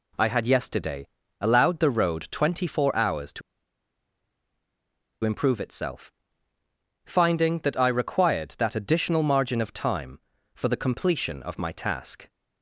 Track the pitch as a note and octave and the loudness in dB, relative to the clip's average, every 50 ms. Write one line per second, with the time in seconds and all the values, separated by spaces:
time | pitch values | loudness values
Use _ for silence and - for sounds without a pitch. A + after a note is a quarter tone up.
0 | _ _ _ - G#2+ A2+ G#2+ B2 A2 A#2 C3 B2+ - - - G#2 E2+ D#2+ C#2+ C#2 | _ _ _ -2 -2 0 0 0 2 4 2 2 2 0 -4 -2 -2 -2 -6 -6
1 | C#2 _ _ _ _ _ _ _ G2 A2 A#2 B2 C3 E3 F3+ - E3+ D3 A#2+ A2+ | -10 _ _ _ _ _ _ _ 0 4 4 6 4 4 2 2 0 2 2 2
2 | G2 F2 E2 E2 - - - - D3+ E3 E3+ - F#3 D#3+ - - C#3+ C#3 - - | 2 2 0 -2 -6 -8 -2 0 0 0 0 -2 -6 -4 -2 0 0 0 2 2
3 | A2+ G2+ E2 D2 C#2+ C#2+ - - - _ _ _ _ _ _ _ _ _ _ _ | 0 0 0 -2 -6 -8 -12 -14 -16 _ _ _ _ _ _ _ _ _ _ _
4 | _ _ _ _ _ _ _ _ _ _ _ _ _ _ _ _ _ _ _ _ | _ _ _ _ _ _ _ _ _ _ _ _ _ _ _ _ _ _ _ _
5 | _ _ _ _ A2 A2 G#2+ - - C3+ B2 G2+ F#2+ - - - E2+ C#2 B1+ - | _ _ _ _ -2 -2 0 2 2 0 2 0 -4 -4 -4 -4 -4 -4 -8 -10
6 | - - _ _ _ _ _ _ _ _ _ _ _ _ _ _ _ _ _ _ | -18 -20 _ _ _ _ _ _ _ _ _ _ _ _ _ _ _ _ _ _
7 | _ - - F3+ E3+ E3+ E3+ D#3 E3 D#3+ E3 E3 - C#3+ - - B2+ B2+ B2 B2 | _ -2 2 4 4 4 4 2 2 2 2 0 -2 -2 0 2 2 2 2 0
8 | A#2+ - - - F#3 E3 A2+ E2 D#2+ - - - A#2 G#2+ - - G2+ - D#3 E3+ | -2 0 0 2 2 4 2 0 -4 -8 -4 -2 -2 -2 -2 -4 0 0 0 0
9 | - - E3 D#3+ D#3 D3 C#3 C3+ C3+ - B2+ A#2 A2+ - _ - - C3 G#2 D#2+ | 2 0 0 2 2 4 2 2 2 0 0 -2 -2 -2 _ -4 -2 -2 -2 -2
10 | C#2 C2 C2 - _ _ _ _ _ _ _ - - A#2+ A#2+ - - C3 A#2+ - | -6 -8 -14 -18 _ _ _ _ _ _ _ -2 0 0 0 0 0 -2 -2 0
11 | - F#3 E3+ - - - D2+ C#2 - E2 - - E2 E2+ - - - G#2+ E2 C2 | 0 0 0 0 -2 -6 -6 -8 -8 -8 -6 -4 -4 -4 -6 -4 -4 -4 -4 -4
12 | - - - - - _ _ _ _ _ _ _ | -6 -10 -10 -10 -10 _ _ _ _ _ _ _